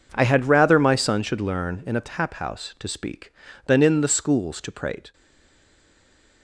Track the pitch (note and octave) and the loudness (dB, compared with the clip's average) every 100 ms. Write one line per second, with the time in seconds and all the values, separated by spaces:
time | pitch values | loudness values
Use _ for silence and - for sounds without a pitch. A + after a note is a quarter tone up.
0 | _ - B2+ C3+ B2+ D3 D#3 D#3+ C#3 C3 | _ -2 2 2 4 4 6 6 4 2
1 | - G#2+ G#2+ A2+ G2 F#2 F2 F2+ - A#2 | 0 -2 -2 -4 -2 -2 -4 -6 -6 -6
2 | - - E3 - C#2+ - - - - - | -6 -6 -6 -6 -10 -10 -16 -14 -12 -10
3 | - - - _ - - - C3 D3+ D#3 | -10 -12 -20 _ -20 -16 0 4 4 4
4 | D3 - - C#3 F2 - - - C2+ - | 0 -2 0 0 -2 -10 -12 -8 -8 -8
5 | - _ _ _ _ _ _ _ _ _ | -16 _ _ _ _ _ _ _ _ _
6 | _ _ _ _ | _ _ _ _